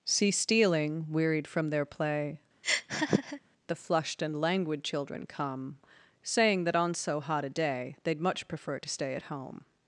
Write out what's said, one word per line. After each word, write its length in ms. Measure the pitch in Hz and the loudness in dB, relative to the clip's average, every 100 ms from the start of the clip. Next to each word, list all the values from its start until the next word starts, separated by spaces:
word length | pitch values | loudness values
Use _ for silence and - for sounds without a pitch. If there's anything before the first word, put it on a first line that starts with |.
See 260 | - - 202 | 0 2 4
stealing, 720 | 190 - 226 208 160 151 160 156 | 2 2 6 6 4 2 -2 -2
wearied 380 | 156 160 156 147 | 2 2 2 0
from 220 | 175 156 | -2 0
their 160 | 151 | 0
play, 540 | 143 - 151 147 147 151 _ _ - - - - 311 - - 285 _ _ - | -2 -2 -2 0 -2 -6 _ _ -2 -2 -2 -4 0 0 0 -14 _ _ -8
The 80 | |
flushed 480 | 170 - 165 143 - | -8 2 0 0 -4
and 180 | 156 151 | -4 0
languid 420 | 160 190 160 151 | 2 2 0 -2
children 440 | - 151 139 - - | -2 -4 -4 -8 -10
come, 500 | - 143 131 135 143 _ - _ _ | -6 -4 -4 -8 -12 _ -20 _ _
Saying 420 | - - 220 190 | -2 4 4 4
that 100 | 170 | 4
on 200 | 170 175 | 2 2
so 260 | 170 - 151 | 0 -2 -2
hot 240 | 139 151 | 0 -2
a 60 | 139 | 0
day 460 | 147 156 127 127 135 | 0 0 -2 -6 -6
They'd 180 | 165 151 | -4 0
much 260 | 180 - - | 0 -2 -6
prefer 320 | 160 - 139 | -8 -6 -6
to 100 | - | -6
stay 240 | - 139 | -4 -4
at 100 | 131 | -4
home. 420 | - 143 127 - - _ | -6 -8 -8 -14 -18 _